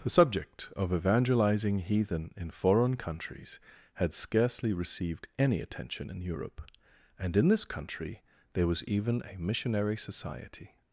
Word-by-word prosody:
The - - -1
subject 140 - +4
of 95 -2 -2
evangelizing 105 +1 +3
heathen 95 -4 -1
in 85 -4 -8
foreign 115 +10 +3
countries 85 -8 -9 0.4
had - - 0
scarcely 115 -1 +2
received 85 -2 -2
any 135 -3 +3
attention - - -8
in 95 -1 -9
Europe, 90 -2 -8 0.5
and 90 -1 -4
in 105 - +6
this 220 0 +4
country - - -8 0.3
there 90 - +2
was 85 -1 +1
even 115 +4 0
a 95 - -14
Missionary 105 +3 -1
Society. - - -5
100 Hz, 135 wpm, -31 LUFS, 90-115 Hz, 0.5 s, in